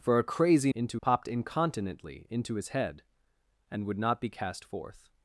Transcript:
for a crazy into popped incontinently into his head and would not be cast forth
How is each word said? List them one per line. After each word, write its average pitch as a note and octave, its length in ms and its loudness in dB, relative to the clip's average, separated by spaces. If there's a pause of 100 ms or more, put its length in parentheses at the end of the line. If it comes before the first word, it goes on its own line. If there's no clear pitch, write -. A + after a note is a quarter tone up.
for A#2+ 160 4
a A#2 60 4
crazy D3 500 4
into A#2 280 -2
popped - 260 2
incontinently A2+ 1000 -4
into A#2 260 -4
his G2+ 140 -6
head F#2 340 -4 (680)
and G#2 160 -6
would G2+ 140 -2
not A#2 220 0
be A#2 80 -4
cast - 340 -6
forth - 480 -12 (140)